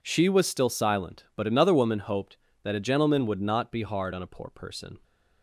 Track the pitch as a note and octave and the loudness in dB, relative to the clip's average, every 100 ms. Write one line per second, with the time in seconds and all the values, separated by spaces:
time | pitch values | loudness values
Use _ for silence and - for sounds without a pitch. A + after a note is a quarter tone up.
0 | - - F3+ F#3+ E3+ - B2+ - A2 G2+ | -2 2 4 4 2 0 -2 0 0 0
1 | E2+ - _ - G#2+ B2 F3 D#3+ A#2 G#2 | -2 -14 _ -6 0 4 4 4 2 -2
2 | G2+ G2+ G2 - _ _ G2+ G#2 G#2 C#3 | -2 -4 -4 -20 _ _ -6 -4 0 2
3 | D3+ C#3+ A2+ G2+ G2+ A2+ A2+ A#2 G2 G2+ | 4 2 0 -2 0 -2 -2 -6 -4 -4
4 | F#2 F#2 F2+ - - - - - - - | -4 -6 -10 -14 -16 -14 -14 -14 -16 -18
5 | _ _ _ _ | _ _ _ _